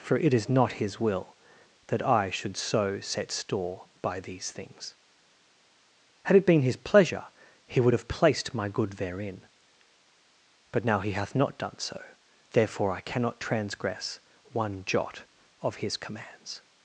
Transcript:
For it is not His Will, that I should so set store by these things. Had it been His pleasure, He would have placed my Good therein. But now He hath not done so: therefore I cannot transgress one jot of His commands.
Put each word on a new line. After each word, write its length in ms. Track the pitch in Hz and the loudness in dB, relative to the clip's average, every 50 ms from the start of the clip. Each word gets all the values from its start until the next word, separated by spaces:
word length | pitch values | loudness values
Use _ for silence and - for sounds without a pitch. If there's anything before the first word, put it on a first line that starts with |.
For 160 | - - 131 | 0 0 0
it 160 | 123 175 156 127 | 4 4 4 4
is 160 | 117 104 - | 4 2 4
not 240 | 127 131 123 110 - | 4 4 4 4 2
His 260 | - 117 101 - - | -4 -4 -6 -2 -2
Will, 360 | 117 110 98 92 - - - _ _ - - - - _ _ _ _ | 0 0 0 -2 -4 -8 -20 _ _ -20 -20 -20 -20 _ _ _ _
that 140 | - - 110 | -4 -2 0
I 300 | - 135 123 110 98 92 | 2 4 4 4 2 0
should 260 | - - - 104 95 | -4 -6 -6 -6 -6
so 420 | - - - - 113 101 98 98 101 | -6 -4 0 2 2 2 2 -2 -4
set 320 | - - - 107 95 - | -6 -6 -6 -6 -4 -6
store 540 | - - - - 120 101 90 87 92 - - _ _ _ | -6 -8 -6 -4 -4 -4 -2 -4 -6 -10 -14 _ _ _
by 180 | - 104 92 95 | -6 -4 -4 -4
these 320 | 92 - 92 90 - - | -10 -10 -12 -10 -12 -12
things. 440 | - - - - - - - - - _ _ _ _ _ _ _ _ _ _ _ _ _ _ _ _ _ _ _ _ _ _ _ _ _ _ | -10 -12 -14 -14 -16 -16 -16 -18 -18 _ _ _ _ _ _ _ _ _ _ _ _ _ _ _ _ _ _ _ _ _ _ _ _ _ _
Had 120 | - 180 | 6 6
it 100 | 196 190 | 6 8
been 180 | - 170 156 131 | 8 6 6 6
His 120 | 127 110 | 2 0
pleasure, 520 | - _ - - 208 180 127 101 95 - - _ _ - - _ _ _ | -2 _ 6 6 6 6 6 0 -8 -10 -14 _ _ -20 -20 _ _ _
He 120 | _ - 139 | _ 2 4
would 140 | 117 123 | 6 6
have 160 | 120 113 - | 4 4 -2
placed 460 | - - - 175 160 117 - - - - | -6 -2 4 4 4 4 2 -4 -6 -4
my 160 | 113 104 104 | -4 -4 -2
Good 240 | 101 - 110 101 98 | -2 -2 -2 -2 -4
therein. 520 | 95 98 90 90 95 104 101 92 107 - _ _ _ _ _ _ _ _ _ _ _ _ _ _ _ _ _ _ _ _ _ _ _ _ _ | -6 -6 -6 -6 -8 -8 -8 -10 -14 -18 _ _ _ _ _ _ _ _ _ _ _ _ _ _ _ _ _ _ _ _ _ _ _ _ _
But 140 | - 123 104 | -4 -2 0
now 160 | 117 107 98 | 2 0 0
He 100 | 95 107 | 0 -2
hath 240 | 95 101 101 - - | -4 -4 -6 -2 0
not 220 | 131 139 - - | 0 0 0 -2
done 200 | - - 101 - - | -8 -10 -10 -8 -10
so: 220 | - - - - - - - _ _ _ _ _ _ _ | -10 -10 -10 -12 -16 -18 -20 _ _ _ _ _ _ _
therefore 400 | - 123 110 98 - - 107 98 | 2 2 2 2 0 -2 -2 -2
I 100 | 90 90 | -2 -4
cannot 400 | - - - 127 120 117 - _ | -8 -6 -4 -2 -2 -2 -4 _
transgress 800 | - - 123 110 104 101 - _ - 98 92 - - - - - _ _ _ _ _ | -4 -4 -2 -2 -2 -4 -6 _ -6 -6 -6 -6 -10 -12 -12 -14 _ _ _ _ _
one 400 | - 123 117 110 104 98 95 95 | -8 -4 -4 -4 -4 -6 -8 -4
jot 400 | - - 104 - - - - - _ _ _ _ _ _ _ | -2 -2 -2 -2 -4 -10 -16 -20 _ _ _ _ _ _ _
of 140 | - 123 - | -6 -6 -6
His 200 | - - 101 - | -4 -6 -6 -6
commands. 680 | - - - 110 107 - - - - _ - - - _ _ _ _ | -8 -10 -12 -12 -12 -14 -16 -20 -20 _ -16 -16 -16 _ _ _ _